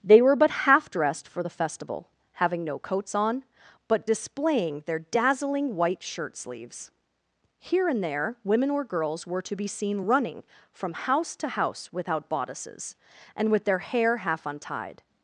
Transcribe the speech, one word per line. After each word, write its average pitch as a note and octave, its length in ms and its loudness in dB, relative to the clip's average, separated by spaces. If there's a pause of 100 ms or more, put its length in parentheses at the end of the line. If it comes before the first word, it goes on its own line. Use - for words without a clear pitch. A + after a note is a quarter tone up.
They G#3+ 180 10
were C4+ 140 8
but D4 300 2
half C#4 240 6
dressed D#3 380 0
for - 160 -6
the F3 80 -4
festival, D3 600 -6 (240)
having F3 300 0
no C#3+ 160 -4
coats - 360 -4
on, A3+ 280 0 (440)
but G#3+ 200 0
displaying G#3+ 800 -2
their E3 140 -2
dazzling C#4 760 -2
white E3+ 280 0
shirt - 340 -10
sleeves. A#2+ 540 -14 (680)
Here F4+ 300 0
and A3 160 0
there D3+ 400 -2
women A#3 240 2
or C#4+ 160 -2
girls D#3+ 420 -4
were F3+ 160 -4
to G3+ 140 -8
be G3+ 100 -6
seen G3+ 340 -4
running G#3 440 0 (300)
from F3 200 -6
house - 440 -2
to - 120 -4
house - 440 -4
without E3+ 360 -4
bodices, - 680 -8 (400)
and A3 140 0
with G#3 140 2
their F#3+ 140 0
hair A#3 400 0
half F3+ 260 -4
untied. C#3 580 -10 (220)